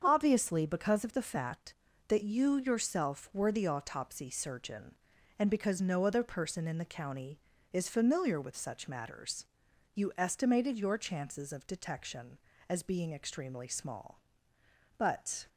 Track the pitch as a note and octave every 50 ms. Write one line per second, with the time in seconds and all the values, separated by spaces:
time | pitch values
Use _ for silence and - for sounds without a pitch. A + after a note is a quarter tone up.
0 | - C#4+ D4 D4+ D4 D4+ C4 A3+ - - E3+ D#3+ D#3 D#3 E3+ E3 - G#3 G#3+ G#3
1 | B3+ A3 - C4 A3+ - - C#3+ B2+ B2 B2+ _ _ - - _ _ _ _ _
2 | _ - A3 G#3+ G#3 G#3 G#3+ A#3+ C4+ C#4+ C#4 C#4 B3+ C4 A#3+ A3 - - - F3+
3 | D3+ C#3+ C#3+ - - - - G3 G3+ G#3+ G#3 A3 G3 E3+ D3 C#3+ - - - C#3+
4 | B2+ - - - D3 B2+ - - - D3 B2+ A#2+ - - A#2+ G#2+ - C#2 - _
5 | _ _ _ _ _ _ _ - G#3 G#3 G#3+ G#3+ - G#3+ F#3+ F3 F#3+ F3+ F3+ F3+
6 | F#3+ G#3 G3 A#3+ A#3+ - - F3+ E3 - - F3 D#3+ D#3+ E3 E3 E3+ - - -
7 | D#3 C#3 C3+ C3+ C3 C3+ D3+ - _ _ _ _ _ _ - F#3 F3+ - - A#3
8 | A3+ B3 D4 F4 F#4 C4+ F3 D3 C3 B2+ - - - C#3 A#2 - - - C3 B2
9 | A2+ - - - - - - - - _ _ _ _ _ _ _ _ _ _ G#3
10 | G3+ F#3+ - - F#3 F3+ - - C4+ B3 B3 A#3+ A#3+ C#4+ B3 A3 G3+ G3 G#3 G#3+
11 | - - F#3 D3 C#3+ C#3 - - C#3+ C#3 D3+ C3+ - - F#3+ F3+ - F3 D3 -
12 | - - - B2+ A#2+ B2 C3 - _ _ _ _ - - F3+ E3+ - - F#3+ F3+
13 | E3+ D#3+ D3 - - - - - C3+ C3 C3 B2 B2 B2+ - - - D3 A#2 G2
14 | - - - _ _ _ _ _ _ _ _ _ _ _ _ _ _ _ _ -
15 | A#3 F3+ - - _ - - - - - _